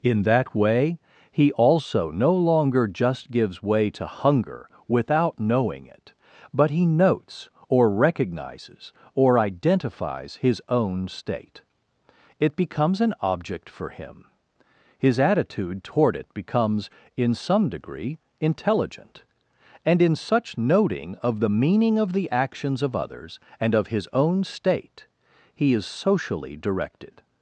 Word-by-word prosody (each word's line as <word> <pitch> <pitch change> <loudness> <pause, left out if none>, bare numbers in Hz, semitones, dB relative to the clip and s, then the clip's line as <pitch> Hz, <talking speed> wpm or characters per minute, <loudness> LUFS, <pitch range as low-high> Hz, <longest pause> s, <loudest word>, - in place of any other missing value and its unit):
In 115 -5 +2
that 115 +5 +2
way, 120 +10 +2 0.3
he 145 -2 +4
also 120 - +3
no 100 - +3
longer 155 -9 +3
just 125 +7 -2
gives 110 -7 -1
way 105 +1 +2
to - - -9
hunger 130 - 0 0.2
without 150 +8 +1
knowing 110 - -1
it, 65 - -26 0.4
but 145 +3 +3
he 175 +4 +2
notes, 170 +2 +1 0.2
or 120 -4 +5
recognizes, 100 - -2 0.2
or 130 -2 +5
identifies 115 - -2
his 125 -3 0
own 95 -7 -1
state. - - -10 0.8
It 155 -1 +1
becomes 180 +2 0
an 230 -2 +2
object 95 -3 -4
for - - -10
him. - - -16 0.7
His 130 -1 +2
attitude 100 - 0
toward - - +2
it - - -12
becomes 105 -4 -2 0.3
in 120 -2 +1
some 190 - +1
degree 130 +4 -9 0.2
intelligent. 165 +7 -2 0.6
And 175 +2 +4
in 170 -2 +5
such 225 - -2
noting 135 - +1
of 120 -3 -1
the 115 -1 +1
meaning 205 - +3
of 210 -4 0
the 195 -3 -1
actions 135 +2 -2
of 140 -3 -2
others - - -7 0.2
and 110 0 +1
of 110 - +2
his 105 -6 -4
own 165 +9 +2
state, 185 -2 -4 0.5
he 140 -4 +2
is 105 -6 -1
socially 185 - -2
directed. 95 +4 -6
130 Hz, 135 wpm, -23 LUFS, 110-165 Hz, 0.8 s, or